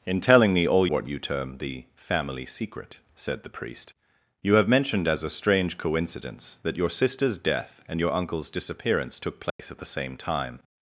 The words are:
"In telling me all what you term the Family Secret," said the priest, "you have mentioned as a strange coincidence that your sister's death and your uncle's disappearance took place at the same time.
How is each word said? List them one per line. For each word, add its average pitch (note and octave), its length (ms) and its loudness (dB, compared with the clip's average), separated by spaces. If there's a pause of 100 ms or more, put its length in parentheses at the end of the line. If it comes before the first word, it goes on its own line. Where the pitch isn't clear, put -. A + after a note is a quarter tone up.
"In F#2 160 0
telling A#2 320 8
me F2+ 160 4
all F#2 200 6
what C#2+ 200 0
you C#2+ 100 -6
term C2+ 400 -6
the C2 280 -8 (100)
Family C#2 500 -4
Secret," - 540 -10 (160)
said - 260 -8
the - 80 -16
priest, - 440 -12 (480)
"you G2+ 120 4
have G#2+ 140 6
mentioned A#2 400 2
as D#2 160 0
a D2+ 60 -4
strange F#2+ 460 2
coincidence D#2+ 840 -4
that E2 160 -4
your E2+ 120 0
sister's B2 500 0
death - 480 -4
and E2 120 -4
your E2 140 2
uncle's E2 340 -2
disappearance E2+ 680 -2
took - 220 -8
place - 320 -8
at - 80 -16
the - 120 -4
same C2+ 240 -6
time. B1+ 440 -6 (220)